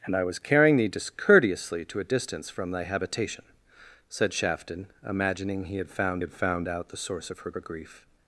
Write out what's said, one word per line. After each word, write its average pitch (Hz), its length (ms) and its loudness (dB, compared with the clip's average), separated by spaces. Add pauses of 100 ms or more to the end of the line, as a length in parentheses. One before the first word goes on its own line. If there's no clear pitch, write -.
"And 92 100 -2
I 92 80 2
was 90 160 -4
carrying 151 380 6
thee 113 100 2
discourteously 92 960 2
to - 140 -6
a 95 40 -4
distance 90 460 -4
from 90 220 -6
thy 90 120 -4
habitation?" 95 600 -4 (640)
said - 240 0
Shafton, 90 540 -2 (200)
imagining 98 580 0
he 95 120 -6
had 92 120 -4
found 90 340 -2
had 87 120 -4
found 87 360 0
out 87 220 -6
the 98 80 -12
source - 340 -8
of 92 100 -12
her 87 100 -8
her 92 100 -8
grief. - 460 -14 (220)